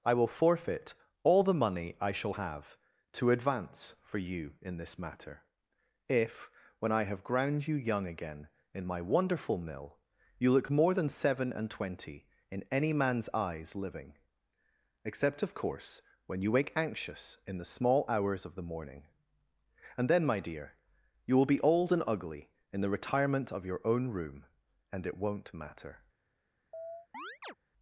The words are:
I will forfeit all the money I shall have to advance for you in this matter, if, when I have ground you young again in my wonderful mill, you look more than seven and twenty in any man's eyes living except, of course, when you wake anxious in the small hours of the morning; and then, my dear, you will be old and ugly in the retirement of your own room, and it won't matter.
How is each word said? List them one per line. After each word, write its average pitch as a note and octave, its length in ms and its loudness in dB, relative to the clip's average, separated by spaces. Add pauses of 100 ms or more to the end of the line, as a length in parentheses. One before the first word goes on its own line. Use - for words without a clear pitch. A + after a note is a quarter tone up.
I A#2+ 120 6
will A#2+ 120 6
forfeit E3 680 2 (280)
all F#3 200 8
the F#3+ 100 4
money F#2 480 2
I G2+ 100 2
shall G2 240 -2
have D#2+ 440 -6 (360)
to A#2+ 180 4
advance A#2+ 720 0
for - 160 -8
you F2 440 -4
in F2+ 160 -6
this E2 200 -6
matter, D2+ 460 -10 (640)
if, A2+ 420 0 (300)
when A2 140 2
I A2 100 4
have G2+ 220 -4
ground C#3 420 0
you D#3 80 0
young G#2+ 320 0
again D#2+ 400 -8 (260)
in F#2+ 120 -6
my F2+ 160 -2
wonderful D3 560 0
mill, D2 420 -10 (400)
you B2+ 140 4
look C3 180 4
more D#3+ 220 4
than F3 160 0
seven C3 420 2
and A2 180 -4
twenty F2 600 -8 (200)
in G2+ 220 -8
any D3+ 220 0
man's B2+ 400 2
eyes E2+ 420 -2
living E2+ 400 -8 (920)
except, - 360 0
of F#3+ 140 -4
course, - 460 -4 (260)
when F#2 140 -4
you G#2 100 2
wake C3+ 240 2
anxious - 720 -6
in F#2+ 100 -8
the F2 80 -6
small B2+ 440 2
hours G2+ 360 0
of F2 100 -12
the F#2 80 -8
morning; D2+ 440 -10 (880)
and B2 120 0
then, E3+ 160 4
my A2+ 140 2
dear, D#2 360 -8 (500)
you B2+ 100 2
will C3+ 120 8
be C#3 140 4
old E3+ 300 4
and E3+ 140 4
ugly E2+ 460 -4 (200)
in G2+ 100 -2
the G2 80 2
retirement C3+ 600 0
of F2+ 140 -6
your F#2 220 -4
own B2 220 2
room, D#2 360 -6 (480)
and F#2+ 140 -4
it F2 100 -6
won't G2+ 360 -4
matter. D2 500 -12 (1800)